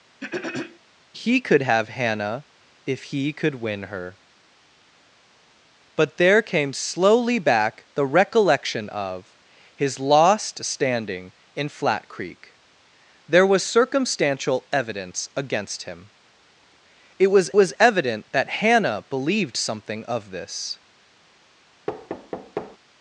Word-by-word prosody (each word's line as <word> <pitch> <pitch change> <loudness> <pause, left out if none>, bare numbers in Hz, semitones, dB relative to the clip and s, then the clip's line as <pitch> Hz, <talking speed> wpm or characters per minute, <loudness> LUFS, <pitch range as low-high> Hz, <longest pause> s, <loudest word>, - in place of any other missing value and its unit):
He 245 +3 +1
could 150 - +3
have 115 -4 +1
Hannah 110 +1 -3 0.4
If 135 -2 -5
he 145 +1 -4
could 155 -2 -3
win 105 -5 -6
her. 90 -1 -11 1.8
But 155 -1 0
there 195 +5 +7
came 150 - -1
slowly 230 - +2
back 110 - +1
the 145 -1 0
recollection 170 - +2
of 95 -3 -9 0.4
his 140 -2 -3
lost 155 +10 +3
standing 105 -7 -3 0.2
in 145 +1 -4
Flat - - -3
Creek. - - -14 0.7
There 180 +4 +7
was 195 -1 +3
circumstantial 230 - +1
evidence 100 -9 -4
against 120 -7 -5
him. 90 +3 -16 1.1
It 190 - +5
was 195 -2 +4
was 200 -2 +5
evident 170 - +3
that - - 0
Hannah 225 +1 +2
believed 150 - -2
something 110 0 -4
of 115 -5 -7
this. - - -8
140 Hz, 100 wpm, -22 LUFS, -, 1.8 s, there